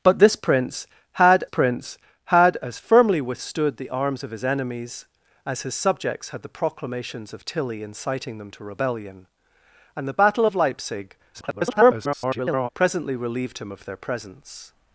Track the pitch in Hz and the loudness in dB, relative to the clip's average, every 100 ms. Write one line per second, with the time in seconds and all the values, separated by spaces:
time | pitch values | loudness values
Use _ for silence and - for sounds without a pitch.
0 | 185 180 208 - - 135 123 - - _ | 4 6 6 6 2 2 0 -8 -16 _
1 | _ - 180 185 - - 131 123 - - | _ 4 6 6 2 0 0 0 -8 -18
2 | _ _ - 175 180 - 127 - _ 226 | _ _ 2 6 6 2 -10 -12 _ 6
3 | 233 170 123 123 - - 151 120 131 131 | 6 0 -2 -8 -8 -2 -2 -2 -6 -2
4 | 139 135 123 107 127 139 127 120 117 - | -2 -4 -8 -4 -2 -2 -4 -8 -10 -14
5 | - _ _ _ - 104 135 - 196 190 | -20 _ _ _ -8 -8 -8 -2 0 0
6 | 127 110 - 127 110 - 160 - 127 123 | -4 -6 -10 -12 -14 -4 -4 -4 -8 -8
7 | 117 127 107 110 - 165 127 110 104 104 | -8 -12 -12 -12 -8 -6 -6 -6 -10 -8
8 | - 131 - 107 104 - 104 98 135 117 | -6 -6 -8 -12 -14 -14 -14 -4 -4 -4
9 | 101 95 92 _ _ _ _ _ _ - | -8 -16 -20 _ _ _ _ _ _ -8
10 | 135 135 202 220 220 190 151 123 - 107 | -4 4 4 4 0 2 0 0 -8 -10
11 | 98 - _ - - - - 208 240 113 | -10 -20 _ -12 -10 -4 -2 6 6 6
12 | 143 143 127 131 127 135 123 - 180 175 | -4 -2 -2 -2 0 0 -2 0 0 0
13 | 147 127 120 120 123 - 104 98 - 95 | -4 -4 -2 -2 -4 -6 -10 -10 -10 -10
14 | - 120 104 90 - - - _ _ | -6 -6 -8 -18 -20 -20 -20 _ _